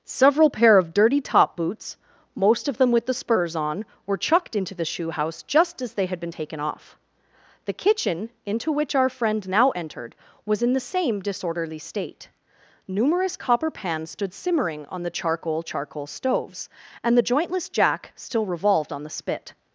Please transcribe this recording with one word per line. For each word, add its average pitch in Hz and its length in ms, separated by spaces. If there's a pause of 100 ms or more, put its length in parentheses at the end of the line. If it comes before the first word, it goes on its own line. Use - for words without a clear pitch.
Several 277 460
pair 220 280
of 165 160
dirty 233 280
top 190 340
boots, - 400 (400)
most 202 320
of 277 100
them 254 140
with 233 140
the 254 80
spurs 175 420
on, 156 300 (200)
were 196 120
chucked 339 380
into 190 200
the 170 100
shoe 165 260
house 160 320
just - 380
as 247 120
they 190 140
had 175 120
been 170 120
taken 160 320
off. - 360 (680)
The 196 80
kitchen, 220 580 (160)
into 226 260
which 294 220
our 262 140
friend 214 380
now 214 240
entered, 147 440 (320)
was 208 160
in 247 100
the 262 80
same 262 400
disorderly 165 580
state. - 500 (580)
Numerous 311 500
copper 254 340
pans 165 400
stood 190 220
simmering 180 560
on 175 140
the 175 80
charcoal 165 520
charcoal 147 440
stoves, - 640 (320)
and 233 160
the 247 40
jointless 269 480
jack 165 460
still - 320
revolved 175 460
on 147 100
the 147 80
spit. - 440 (200)